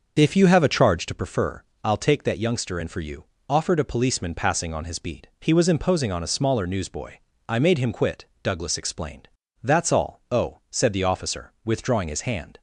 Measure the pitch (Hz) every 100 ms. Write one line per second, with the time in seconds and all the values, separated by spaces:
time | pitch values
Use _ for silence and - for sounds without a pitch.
0 | _ - 151 196 190 180 143 - 123 85
1 | - - 90 - 90 - _ _ 110 107
2 | - 147 - 90 110 117 - 87 82 95
3 | 76 71 - _ - 147 156 165 135 120
4 | 127 - 90 80 98 87 85 80 82 82
5 | 90 71 - _ - 165 170 160 - 175
6 | 120 87 82 - 139 127 90 95 87 78
7 | 62 - _ _ - 113 156 170 123 -
8 | 110 - - _ 113 87 85 - - -
9 | 82 67 - _ _ _ 113 160 - 123
10 | 73 - _ 120 82 - _ - 123 98
11 | 92 92 85 - - _ 110 110 - 113
12 | 82 76 - 101 71 -